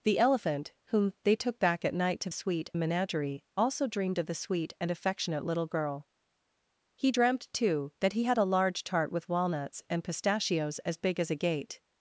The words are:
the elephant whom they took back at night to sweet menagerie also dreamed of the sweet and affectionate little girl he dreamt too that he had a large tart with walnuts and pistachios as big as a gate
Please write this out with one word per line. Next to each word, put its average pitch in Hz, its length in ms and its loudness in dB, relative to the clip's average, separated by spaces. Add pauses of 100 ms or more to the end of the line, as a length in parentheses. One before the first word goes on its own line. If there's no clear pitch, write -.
the 214 160 4
elephant 196 540 2 (120)
whom 202 280 2 (100)
they 208 120 6
took 233 240 -6
back 170 260 2
at 147 80 2
night 180 280 0
to - 100 -6
sweet 165 460 -4
menagerie 165 680 -2 (120)
also 262 320 0
dreamed 190 300 -2
of 165 80 -2
the 175 80 -6
sweet 165 460 -4
and 175 100 -2
affectionate 175 540 -4
little 165 220 -2
girl 147 400 -4 (880)
he 262 180 2
dreamt 247 420 2
too 151 480 0
that 190 120 2
he 233 120 0
had 247 140 2
a 202 60 4
large 185 400 2
tart 160 260 0
with 170 180 -4
walnuts 175 600 -2
and 170 160 -2
pistachios 165 760 -2
as 170 160 -4
big 185 220 -2
as 165 120 0
a 151 60 0
gate 165 440 -2 (200)